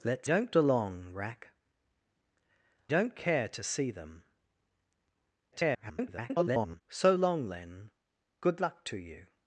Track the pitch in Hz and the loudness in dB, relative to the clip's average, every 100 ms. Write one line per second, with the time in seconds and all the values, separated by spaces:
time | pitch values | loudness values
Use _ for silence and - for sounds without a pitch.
0 | 117 123 - 180 240 165 143 123 104 90 | -2 -2 0 0 4 4 6 4 2 -4
1 | 90 92 104 117 - _ _ _ _ _ | -10 -8 -8 -8 -20 _ _ _ _ _
2 | _ _ _ _ _ _ _ _ - 160 | _ _ _ _ _ _ _ _ 2 2
3 | 240 - 175 156 107 - - - 135 98 | 2 -2 0 2 0 -4 -6 -2 -2 -4
4 | 78 82 _ _ _ _ _ _ _ _ | -12 -16 _ _ _ _ _ _ _ _
5 | _ _ _ _ _ - 165 127 - - | _ _ _ _ _ 0 0 0 -4 -8
6 | 247 - 120 269 170 123 101 82 _ - | -6 -6 -2 0 2 2 0 -6 _ 2
7 | 190 185 185 165 113 87 85 92 104 _ | 4 4 2 0 -4 -8 -12 -16 -18 _
8 | _ _ _ _ 180 175 175 - - 101 | _ _ _ _ 0 2 -4 -4 -10 -10
9 | 85 85 92 _ | -10 -16 -20 _